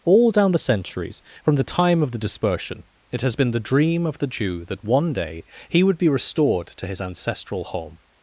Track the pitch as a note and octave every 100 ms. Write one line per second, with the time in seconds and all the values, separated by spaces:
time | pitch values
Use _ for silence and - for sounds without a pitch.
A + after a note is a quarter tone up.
0 | - G3+ A#3+ G#3+ G3 E3+ - G#2 - -
1 | E2+ - - - - C#3+ B2 - F3+ E3+
2 | C#3+ A#2 G#2 - G#2+ F2+ - - - _
3 | _ B2 C3 A2+ B2 A#2 G#2+ C3+ D#3+ E3+
4 | E3+ - C3+ - G2+ F2 E2+ G2 G#2 C3
5 | E3 G#2+ D#2+ E2 - - - E3+ F#3+ F3+
6 | E3+ C#3 - - C#3+ F#2 E2 - F#2+ F#2+
7 | F#2 F2+ - G#2+ - F#2+ E2+ F2 D#2+ D#2+
8 | _ _